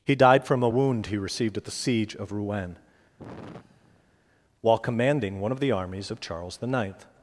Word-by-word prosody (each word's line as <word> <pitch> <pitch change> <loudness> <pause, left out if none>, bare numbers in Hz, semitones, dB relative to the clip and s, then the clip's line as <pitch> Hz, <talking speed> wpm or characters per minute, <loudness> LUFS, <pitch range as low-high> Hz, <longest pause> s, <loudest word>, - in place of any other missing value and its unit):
He 140 - +3
died 130 0 +8
from 130 -2 +2
a 120 - +5
wound 120 -3 +2
he 105 +3 -3
received 100 +2 -3
at - - -6
the - - -11
siege 110 -5 -1
of 100 -1 -10
Rouen, 100 -4 -5 1.8
while 115 0 +5
commanding 120 -5 0
one 105 - -2
of 130 - -3
the 140 -2 +1
armies 95 0 -4
of 110 - -8
Charles 85 +1 -9
the 115 - -7
Ninth. 120 -7 -4
110 Hz, 185 wpm, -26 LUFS, 100-130 Hz, 1.8 s, died